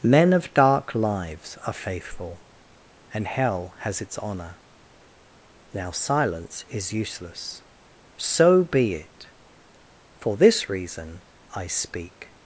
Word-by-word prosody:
Men 155 +10 +7
of 180 0 +1
dark 135 -2 +5
lives 100 -8 -4
are - - -3
faithful, - - -9 0.7
and 110 -2 -4
hell 95 -9 -2
has - - -4
its - - -9
honour. 90 -4 -9 1.2
Now 90 -2 -6
silence 110 - -2
is 100 -3 -5
useless. 110 -1 -7 0.6
So 180 +2 +6
be 130 - +1
it! 75 - -15 0.9
For 100 - -3
this 225 0 +6
reason 85 -3 -8 0.3
I - - -7
speak. 90 +2 -5
105 Hz, 110 wpm, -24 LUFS, 90-140 Hz, 1.2 s, Men